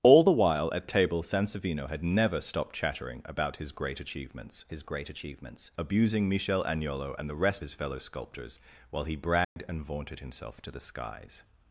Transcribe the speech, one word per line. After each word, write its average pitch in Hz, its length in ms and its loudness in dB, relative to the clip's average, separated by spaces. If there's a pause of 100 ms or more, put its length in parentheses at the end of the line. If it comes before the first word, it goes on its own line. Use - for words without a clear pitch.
All 143 200 12
the 180 80 8
while 82 420 4
at 90 140 -4
table 87 340 4
Sansovino 92 680 -2
had 78 160 -6
never 90 380 2
stopped - 320 -4
chattering 65 500 -6
about 73 340 -4
his 73 140 -8
great 69 280 -6
achievements - 680 -12
his 78 140 -10
great 71 260 -8
achievements, 67 680 -14
abusing 104 500 2
Michel 95 360 0
Agnolo 71 520 -2
and 73 140 -6
the 73 60 -6
rest 95 280 0
his 71 140 -6
fellow 69 240 -4
sculptors, - 640 -10 (300)
while 73 140 -2
he 80 120 -2
bragged 85 520 0
and 82 120 -6
vaunted 73 400 -8
himself 60 400 -10
to - 100 -12
the - 100 -12
skies. - 640 -10 (260)